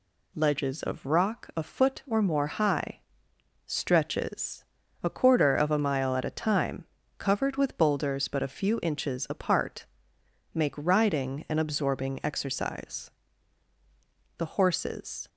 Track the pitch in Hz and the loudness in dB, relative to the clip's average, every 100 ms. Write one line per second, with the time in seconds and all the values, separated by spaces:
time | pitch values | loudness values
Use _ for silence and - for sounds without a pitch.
0 | _ _ _ - 151 147 135 - - - | _ _ _ 0 0 2 -2 -2 -6 -6
1 | 135 160 196 226 - - - - 269 269 | 0 2 2 -4 -8 -6 -6 2 2 2
2 | - 220 196 151 147 - 208 165 50 - | -2 0 2 2 0 0 0 0 -2 -10
3 | _ _ _ _ _ _ - - - 170 | _ _ _ _ _ _ -10 -8 2 2
4 | 147 - - - - - _ _ _ _ | 2 -2 -4 -6 -10 -10 _ _ _ _
5 | 175 - 254 247 143 135 151 151 143 135 | -6 4 6 6 4 4 2 2 2 2
6 | 135 131 131 - - 196 95 76 - _ | 0 0 -2 -4 0 2 0 -4 -12 _
7 | _ _ - 202 269 269 277 - 156 143 | _ _ -2 0 0 0 -2 2 2 2
8 | 143 139 - 143 135 - 196 226 170 147 | -2 -4 -4 -4 -4 -2 -2 0 -2 -2
9 | 147 127 - - - 170 - - - _ | -4 -4 -6 -8 0 0 0 -8 -18 _
10 | _ _ _ _ _ 165 151 - 156 196 | _ _ _ _ _ -2 -2 -2 0 2
11 | 220 151 131 139 - 156 156 139 139 131 | 2 0 -2 -6 -2 -2 -2 -2 -2 0
12 | 135 135 151 - 135 - - - - - | -4 -2 -4 -4 -6 -4 -4 -4 -10 -12
13 | - _ _ _ _ _ _ _ _ _ | -14 _ _ _ _ _ _ _ _ _
14 | _ _ _ - 160 - 185 - - - | _ _ _ -6 -4 2 2 2 -4 -6
15 | - - - | -10 -14 -14